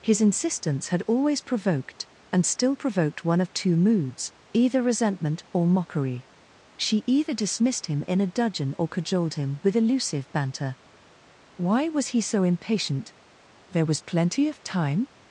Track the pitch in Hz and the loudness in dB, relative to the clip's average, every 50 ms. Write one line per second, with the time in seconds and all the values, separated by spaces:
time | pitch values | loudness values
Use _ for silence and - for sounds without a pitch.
0 | - 220 214 208 220 208 190 - - 339 - - - 165 139 131 - - 180 175 | 4 2 2 4 4 2 2 2 -4 -4 -6 -4 -2 -2 -2 -2 -2 -2 -4 -2
1 | - - 233 254 277 294 294 269 - - 254 220 - 202 165 135 131 - - - | 0 0 0 2 2 0 0 -2 -2 -4 -4 -2 0 0 0 0 -2 -8 -14 -16
2 | - - - - - - - 180 170 - - - 247 254 277 - - 269 202 185 | -16 -16 -16 -20 -10 -2 0 0 2 0 0 0 0 0 0 0 -4 -2 0 2
3 | 160 147 - - - 170 170 175 185 - - - - 190 170 165 180 214 233 196 | 0 0 -2 -4 -2 0 2 2 0 -2 -4 -2 0 2 2 4 4 4 4 2
4 | 143 127 123 - - - - - - _ - 240 247 254 247 262 240 247 233 - | 0 -2 -6 -8 -12 -12 -12 -18 -20 _ 0 2 2 4 2 2 0 0 0 2
5 | 233 208 196 - 156 147 156 - - - - 180 170 175 180 185 170 - - 160 | 0 0 0 0 -2 -2 -2 -4 -6 -4 -2 2 4 4 4 2 0 -2 -4 -2
6 | 139 131 123 123 - - - - - _ - - - - - - - - 220 214 | -2 -2 -4 -6 -10 -16 -20 -20 -20 _ -20 -20 -20 -20 -10 -8 -2 0 0 0
7 | - - 254 285 311 - 262 214 220 180 - - 226 262 247 - - - 151 143 | 2 2 2 2 2 0 -2 -2 -2 -4 0 0 0 0 0 -2 -4 -2 -2 -2
8 | 147 - 180 185 202 180 - - 240 220 180 - 143 135 - - 170 156 - 185 | 0 0 0 0 0 0 0 0 0 0 -2 -2 -4 -4 -2 -2 -4 -2 -2 -6
9 | 160 - 196 180 170 160 - 151 139 135 143 143 - 196 190 233 226 226 262 262 | -2 0 0 0 0 0 -2 -2 -4 -4 -4 0 0 0 2 4 2 2 2 0
10 | - - - 143 131 - - 156 139 135 131 - 143 131 131 - - - - - | -2 -2 -4 -6 -6 -4 -4 -2 -2 -2 -4 -4 -6 -6 -6 -10 -16 -20 -20 -20
11 | - - - - - - - - - - - - 175 175 208 254 302 330 311 294 | -20 -20 -20 -20 -20 -20 -20 -20 -20 -20 -8 -4 0 0 2 2 0 0 0 -2
12 | 262 - - 240 208 - - 202 185 180 175 170 - - 226 190 - - 143 135 | -2 0 0 -2 0 0 0 2 2 2 2 0 0 -2 -2 -2 0 -2 -4 -4
13 | - - - - - - - _ - - - - - - - 170 160 156 151 - | -4 -10 -18 -20 -20 -20 -20 _ -20 -20 -20 -20 -20 -4 -2 0 2 2 0 -2
14 | - - - 170 170 175 - - 285 311 294 - _ - - 180 160 139 139 190 | -4 -2 0 0 0 2 2 0 0 0 -2 -8 _ -6 -2 -2 0 0 0 0
15 | 254 - - - - - | -2 -4 -8 -20 -20 -20